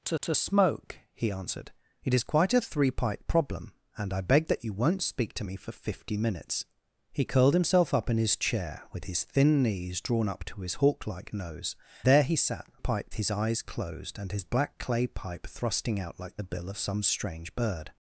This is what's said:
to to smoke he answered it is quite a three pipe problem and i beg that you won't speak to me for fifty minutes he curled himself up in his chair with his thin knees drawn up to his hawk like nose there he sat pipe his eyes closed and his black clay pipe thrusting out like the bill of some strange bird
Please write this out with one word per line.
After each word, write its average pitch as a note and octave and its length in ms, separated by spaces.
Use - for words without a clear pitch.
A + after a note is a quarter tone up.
to E3+ 160
to E3 120
smoke - 640
he A2 180
answered F#2+ 400
it B2 100
is B2+ 100
quite E3+ 320
a B3 60
three C#3+ 280
pipe A2+ 380
problem C3+ 480
and G2 160
i F#2+ 80
beg C3+ 260
that - 160
you A2 100
won't C3+ 300
speak - 320
to - 80
me F#2+ 160
for - 160
fifty - 420
minutes G#2 480
he C#3 140
curled C3 280
himself F3+ 400
up A2+ 160
in A2+ 80
his A2+ 200
chair F2 460
with F2+ 120
his - 200
thin C#3+ 360
knees F2+ 380
drawn A2+ 300
up - 160
to - 160
his F2+ 140
hawk C#3 300
like F2+ 280
nose E2+ 420
there C3+ 220
he D#3 120
sat - 400
pipe - 380
his - 160
eyes A2 320
closed E2 560
and G2 140
his G2+ 120
black - 360
clay A#2+ 260
pipe - 400
thrusting G#2+ 540
out F2 180
like F#2 200
the G2 120
bill F2+ 200
of G2+ 80
some G#2 260
strange E2 500
bird F#2 380